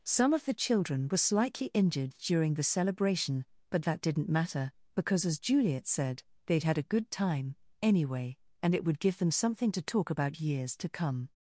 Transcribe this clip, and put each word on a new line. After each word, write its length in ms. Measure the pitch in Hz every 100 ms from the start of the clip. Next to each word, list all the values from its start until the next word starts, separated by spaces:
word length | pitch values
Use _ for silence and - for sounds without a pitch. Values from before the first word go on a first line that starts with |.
Some 300 | - - 254
of 120 | 311
the 80 | -
children 540 | 220 - 220 175 135 135
were 80 | 185
slightly 540 | - 208 254 - 254
injured 400 | 214 190 143 135 -
during 360 | - 170 160
the 80 | 151
celebration, 840 | 147 185 190 190 196 180 - 135 131 - _
but 140 | 175
that 180 | 160 156
didn't 280 | 165 151 147
matter, 440 | 160 165 143 135 - - -
because 300 | - 185 175
as 140 | 151
Juliet 480 | - 285 220 131 -
said, 360 | - 135 131 _ - -
they'd 180 | 165
had 140 | 156 160
a 60 |
good 280 | 143 220 220
time, 440 | - 196 147 135 - - _
anyway, 560 | 220 196 143 127 123 131 - _
and 120 | 175
it 100 | 180
would 160 | 165 151
give 180 | 196 180
them 140 | 170
something 400 | - 226 226 240
to 100 | 185
talk 280 | - 226 165
about 300 | 156 143 156
years 340 | 156 139 127 -
to 120 | 175
come." 400 | - 160 127 123 _